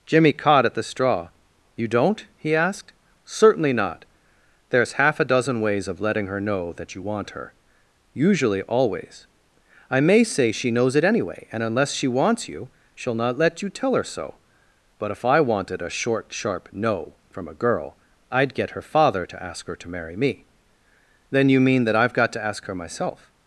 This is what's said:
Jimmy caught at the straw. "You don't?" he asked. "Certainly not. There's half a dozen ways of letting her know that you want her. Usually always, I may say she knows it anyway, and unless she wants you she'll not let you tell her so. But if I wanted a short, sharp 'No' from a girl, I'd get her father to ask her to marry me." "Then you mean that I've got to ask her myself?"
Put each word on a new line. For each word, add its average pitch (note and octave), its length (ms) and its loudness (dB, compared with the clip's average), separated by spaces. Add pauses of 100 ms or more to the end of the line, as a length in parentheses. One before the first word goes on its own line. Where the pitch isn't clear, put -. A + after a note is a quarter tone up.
Jimmy D#3 280 6
caught C#3+ 320 4
at A2 80 0
the G#2+ 100 -6
straw. G#2+ 460 -2 (460)
"You A2+ 120 -4
don't?" B2+ 380 0 (100)
he D#3 200 -2
asked. F3 380 -2 (300)
"Certainly D#3+ 500 4
not. G2 320 -4 (640)
There's A#2+ 240 2
half D3 260 2
a D#3 60 2
dozen B2+ 360 0
ways G2+ 260 -2
of F#2 140 -8
letting G#2 260 -2
her G2 140 -4
know F#2+ 320 -4
that - 220 -14
you F#2+ 60 -12
want G2+ 320 -8
her. C2 220 -14 (600)
Usually C3 500 2
always, A#2 640 -4 (600)
I C3 100 2
may F#3+ 220 6
say B2+ 300 2
she A#2+ 200 -4
knows B2 220 2
it D3+ 100 4
anyway, F3 480 -2
and A2+ 120 -4
unless A#2+ 280 0
she - 160 -2
wants D#3+ 400 0
you A2 220 -12 (240)
she'll A#2+ 200 -6
not A#2+ 240 -2
let E3 240 0
you G3+ 80 -6
tell C4 240 -2
her A2+ 100 0
so. - 320 -10 (600)
But G#2 120 -6
if - 140 -8
I C3+ 160 4
wanted G2+ 420 -2
a E2+ 80 -8
short, - 440 -6
sharp F#2+ 380 -6
'No' G2 440 -4 (140)
from F2 180 -12
a D#2+ 60 -14
girl, E2+ 440 -2 (340)
I'd B2+ 220 0
get G#2 180 -4
her G2 100 -10
father A2+ 440 2
to - 180 -14
ask F2 240 -12
her E2+ 80 -8
to - 120 -18
marry F2 280 -10
me." B2 300 -4 (840)
"Then C3+ 180 4
you C3+ 120 6
mean C3 240 4
that A2 120 2
I've A#2+ 180 2
got A#2+ 200 2
to A2+ 100 -6
ask G#2 220 -6
her G2 80 -8
myself?" - 580 -8 (160)